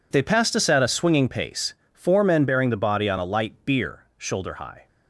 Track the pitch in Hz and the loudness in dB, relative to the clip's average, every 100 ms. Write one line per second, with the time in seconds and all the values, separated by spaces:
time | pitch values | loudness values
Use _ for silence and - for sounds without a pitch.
0 | _ 143 - 220 226 226 - 143 123 - | _ -2 2 0 0 -2 2 2 2 0
1 | 175 151 127 110 76 - - - _ _ | 2 2 2 -2 -8 -6 -8 -10 _ _
2 | - 196 202 160 139 131 127 110 107 104 | 0 2 4 2 2 2 0 0 0 0
3 | 104 92 90 107 113 - - 131 85 - | 0 -2 -2 -2 -4 -6 -2 -2 -2 -8
4 | _ _ - 104 87 73 65 - _ _ | _ _ -6 -6 -6 -10 -14 -16 _ _